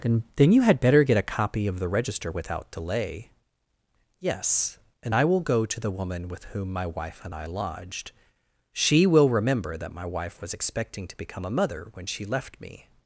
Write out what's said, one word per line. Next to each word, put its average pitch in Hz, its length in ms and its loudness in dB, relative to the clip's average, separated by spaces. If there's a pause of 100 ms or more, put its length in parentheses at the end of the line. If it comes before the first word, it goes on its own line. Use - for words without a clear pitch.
Then 117 220 2 (120)
then 143 160 8
you 254 100 8
had 214 180 6
better 139 240 6
get 127 140 4
a 98 60 2
copy 104 440 -2
of 92 120 -2
the 92 80 -2
register 95 440 -2
without 82 400 -6
delay."" 90 600 -6 (880)
Yes, - 580 -4 (240)
and 110 140 -2
I 123 100 4
will 180 160 2
go 120 260 0
to - 140 -8
the 110 120 -4
woman 92 360 -6
with 92 180 -12
whom 95 260 -6
my 90 140 -4
wife 80 380 -10
and 87 100 -10
I 78 140 -10
lodged. 90 680 -8 (600)
She 160 340 4
will 156 240 6
remember 110 460 0
that 80 160 -8
my 87 140 -10
wife 87 340 -6
was 85 140 -10
expecting 101 540 -8
to - 100 -18
become - 260 -10
a 92 60 -6
mother 131 440 -4
when 90 120 -12
she - 200 -8
left 127 360 -8
me. - 280 -16 (160)